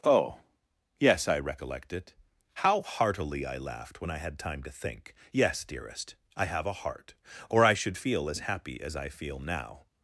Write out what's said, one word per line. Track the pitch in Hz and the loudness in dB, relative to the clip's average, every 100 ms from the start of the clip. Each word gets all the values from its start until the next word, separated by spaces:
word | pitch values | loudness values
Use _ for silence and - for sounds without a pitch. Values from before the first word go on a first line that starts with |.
"Oh! | 151 123 62 - _ _ _ _ _ _ | 6 6 4 -6 _ _ _ _ _ _
yes, | 139 95 - | 4 6 2
I | 76 | 0
recollect | 69 67 65 65 - | -2 -6 -8 -10 -8
it." | 90 - _ _ _ _ | -10 -10 _ _ _ _
"How | - 190 208 | 0 2 2
heartily | - - 110 95 73 71 | -2 2 2 2 -4 -4
I | 67 65 | -4 -6
laughed, | 67 58 - - | -8 -10 -14 -8
when | 87 | -6
I | 78 | -6
had | 85 71 | -8 -8
time | 87 73 | -8 -8
to | 71 | -10
think! | - 76 55 - _ - | -8 -8 -8 -18 _ -4
Yes, | 131 113 - | 2 2 0
dearest, | - 64 55 - - - _ | -10 -12 -10 -12 -12 -16 _
I | - | -4
have | 90 82 | -2 -2
a | 87 | -4
heart, | 98 73 - - _ - - - | -4 -6 -8 -16 _ -20 -20 2
or | 113 | 8
I | 113 | 8
should | 104 107 92 | 6 0 -2
feel | 131 101 73 | -2 0 -2
as | 76 | -4
happy | - 98 - 62 | -4 -6 -6 -10
as | 73 76 | -8 -6
I | 71 | -8
feel | - 73 67 | -8 -8 -6
now. | 71 85 55 - _ _ | -6 -6 -6 -16 _ _